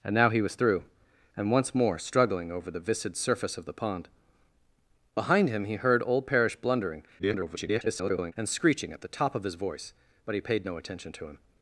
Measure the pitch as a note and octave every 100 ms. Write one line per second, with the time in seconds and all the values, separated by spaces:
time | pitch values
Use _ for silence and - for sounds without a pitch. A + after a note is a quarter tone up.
0 | G2 G#2+ A#2 A2+ G2 - A#2+ F#2 - _
1 | _ _ _ - G#2 B2+ B2+ B2+ A#2 D#2+
2 | - C3 A#2+ F#2 E2+ F2 F2 E2+ E2+ A2+
3 | G#2 - - A#2+ F#2+ - E2+ - A2 F#2
4 | - _ _ _ _ _ _ _ _ _
5 | _ - A2 F#3+ F3 G#2+ G2+ G#2+ B2+ A#2+
6 | A#2+ B2+ C3 C3 A2+ - A#2+ B2+ F#2 D#2
7 | - - G2 G#2 E2 F2 F#2 G#2+ A2+ -
8 | G2 F#2 F2 G2 G#2+ - E3 C#3+ - D#2+
9 | - - C#3+ A#2+ G2 E2+ F#2+ D2 - _
10 | _ _ - G2+ G#2 A2 F#2+ E2+ - F2+
11 | E2 - D2+ D2 _ _